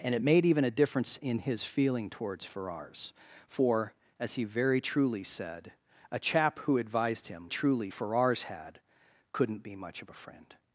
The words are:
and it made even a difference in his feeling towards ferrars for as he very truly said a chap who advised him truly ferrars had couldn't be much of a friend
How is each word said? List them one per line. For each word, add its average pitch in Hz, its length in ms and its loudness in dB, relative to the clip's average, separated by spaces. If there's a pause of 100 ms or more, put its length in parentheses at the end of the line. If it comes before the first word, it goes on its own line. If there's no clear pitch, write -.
and 123 140 0
it 117 80 0
made 165 240 6
even 151 180 4
a 123 60 2
difference 131 520 0
in 120 180 -2
his 123 220 -2
feeling 127 480 0
towards 101 360 -6
ferrars 85 640 -8 (360)
for 113 440 2 (260)
as 120 160 -6
he 123 100 -2
very 127 360 2
truly 127 420 0
said 87 500 -8 (380)
a 123 80 -4
chap 156 420 2
who 139 180 2
advised 113 500 -2
him 87 220 -12
truly 120 440 0
ferrars 117 520 0
had 78 360 -12 (520)
couldn't 110 300 0
be 101 140 -14
much 90 260 -12
of - 80 -18
a - 40 -20
friend - 420 -20 (180)